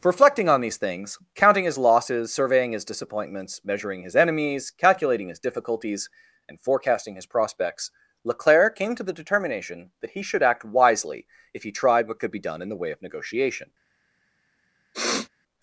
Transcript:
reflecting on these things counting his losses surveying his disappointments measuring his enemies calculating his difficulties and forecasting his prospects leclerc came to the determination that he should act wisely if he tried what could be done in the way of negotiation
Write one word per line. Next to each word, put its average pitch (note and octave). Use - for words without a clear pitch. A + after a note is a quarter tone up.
reflecting A3
on C3+
these A2+
things G2
counting G3
his D3+
losses A#2+
surveying B2+
his G#2
disappointments G2+
measuring G2+
his F2+
enemies D3
calculating C3+
his E2
difficulties A2+
and D#2
forecasting B2+
his F#2
prospects G2+
leclerc D#3+
came A3
to A#3
the F#3
determination C#3
that -
he -
should -
act B2
wisely G#2+
if -
he G#2+
tried A#2+
what A2+
could A2
be G#2
done E2+
in G2
the G#2+
way E2+
of D2+
negotiation F#2